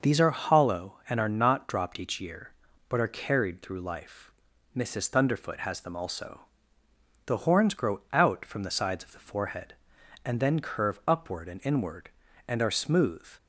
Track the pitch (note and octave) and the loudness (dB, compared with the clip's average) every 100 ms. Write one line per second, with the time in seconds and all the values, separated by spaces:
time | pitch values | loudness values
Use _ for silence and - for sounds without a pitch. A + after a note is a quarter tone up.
0 | C#3+ D3 E3 C#3+ - D#3 C3+ F2 F#2+ - | 2 4 4 2 4 6 6 0 -6 -18
1 | - A#2 A2 G#2+ A#2+ C#3 - G2+ F2+ - | -4 -2 0 4 4 2 -2 -4 -4 -6
2 | F2+ - F2+ - - _ _ _ _ A#2+ | -8 -8 -8 -12 -18 _ _ _ _ -2
3 | A2+ - - C#3 G2+ F2+ - F#2 F2+ E2 | -2 -4 0 0 0 -4 -10 -8 -6 -8
4 | - - - _ _ _ _ B2 A#2+ G#2+ | -12 -20 -20 _ _ _ _ -6 -4 -4
5 | - C3 C3 A2 - - G2+ F2+ F2+ F2 | 0 2 2 0 -6 -6 -6 -8 -10 -8
6 | F2 - - - - _ _ _ _ _ | -8 -8 -12 -14 -20 _ _ _ _ _
7 | _ _ - A2+ - F#3 G#3+ - A2+ G2+ | _ _ -2 0 4 4 4 2 -2 -2
8 | _ D3 E3+ F#2 - G#2+ F#2+ - F#2+ F#2 | _ 4 4 2 -8 -8 -6 -2 -2 -4
9 | - - - G2+ G2+ E2+ - - _ _ | -10 -20 -8 -4 -4 -6 -12 -20 _ _
10 | - - B2 A#2+ C3+ D#3 - - G#2 - | -20 -10 -6 0 2 0 -2 -2 -2 0
11 | - D#3+ - F2 E2+ F#2 C3+ D3 F2+ E2+ | 0 0 -2 -10 -8 -8 0 0 0 -8
12 | - _ _ - - A#2+ A2+ - - E3+ | -18 _ _ -20 -6 0 0 0 2 2
13 | B2 E2 - - | 2 -2 -16 -20